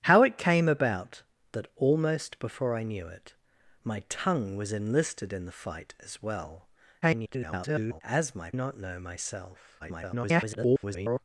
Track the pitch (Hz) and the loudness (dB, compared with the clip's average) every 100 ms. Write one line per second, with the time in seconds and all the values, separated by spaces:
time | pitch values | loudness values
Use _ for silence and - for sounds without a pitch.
0 | - 190 254 - 175 170 165 147 127 95 | 10 10 8 4 4 6 4 4 2 2
1 | 95 - _ _ _ 113 - - 135 156 | -4 -16 _ _ _ -10 -10 2 4 4
2 | 156 156 - - 117 - 127 113 113 101 | 4 0 -4 -8 -8 -2 -2 -2 -4 -6
3 | 82 87 - _ _ _ _ _ 117 104 | -8 -14 -20 _ _ _ _ _ -6 -6
4 | - - 190 165 98 98 101 104 107 135 | -6 -2 0 0 -2 -4 -4 -4 0 0
5 | 160 - 95 95 90 - - 80 - - | 0 -6 -8 -8 -8 -10 -10 -10 -14 -20
6 | - - 107 104 80 85 _ _ _ _ | -16 -10 -6 -6 -8 -14 _ _ _ _
7 | 165 117 110 131 117 92 139 151 110 - | 0 0 -2 -6 -4 -6 -2 -2 -2 -6
8 | - 135 160 92 85 127 131 110 95 90 | -2 -2 -2 -8 -8 -6 -6 -6 -10 -8
9 | 90 87 - 101 92 90 - _ - 82 | -10 -10 -8 -8 -12 -18 -20 _ -12 -10
10 | 92 120 113 165 113 107 120 131 101 90 | -6 -4 0 0 0 0 2 2 2 -4
11 | 104 131 | -2 -2